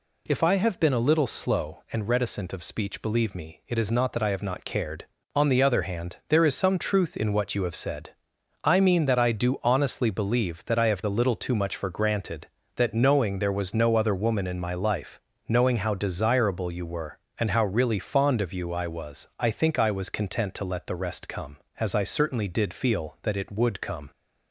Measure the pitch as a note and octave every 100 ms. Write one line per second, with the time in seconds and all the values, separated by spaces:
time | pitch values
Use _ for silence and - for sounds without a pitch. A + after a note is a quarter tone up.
0 | _ _ - C#3 E3+ G3 A3 - D3+ B2+
1 | B2 D#3 C3 - - G2 D#2 - _ A#2+
2 | G#2 B2 B2 - F2+ F2+ - - G2 -
3 | A2 A2+ A2 F2 D#2+ - _ A#2 G#2 A#2
4 | B2+ A#2 G#2+ G2 G2 F2+ - G#2+ D#2 D#2+
5 | - _ _ C#3+ D3 B2+ C3+ A#2+ F2 E2+
6 | F2 - _ D#3 D#3+ - F#3+ F#3+ - G3
7 | F3 - G#2+ G#2 G2+ G2+ F2+ - F#2+ D2+
8 | - _ _ _ _ _ D3 F3+ F#3+ F3+
9 | C#3 B2 A#2+ A2 B2 C3 A#2+ C3 C#3+ -
10 | A#2+ F#2+ G2+ B2 F#2+ E2 - A#2 A#2 G2
11 | G#2 G2+ B2 A2+ - A2 G2 - G2 F2+
12 | G#2+ G#2 - E2 - _ _ - A#2+ A2+
13 | C3+ C#3+ G#2+ G2 G2+ G2 F#2+ A2 A#2 A2+
14 | G#2+ F#2+ A2 A2 F#2 F2+ F2 F2+ G#2+ F2+
15 | - - _ _ - A#2 B2+ A#2 G#2 G2
16 | G2+ F2 A2 B2+ G#2+ F2+ F2+ F2 E2+ E2+
17 | D#2 - _ - A2 A2 G#2 G#2 B2+ G#2
18 | - C#3 C#3+ A#2+ F2+ F#2 F2 F2 F2 E2
19 | D2+ D2 - - A#2 - D#3+ D3 A2 G2
20 | F#2 - G#2 - G2+ - F#2+ F2+ - F2+
21 | F2+ - - - C#2+ D2 _ - A2 G#2
22 | G2 - D3+ B2 G2+ G2 G2+ - C3 G2
23 | D#2 - - G2 F#2+ G#2 A#2+ G2 - D#2+
24 | D2 _ _ _ _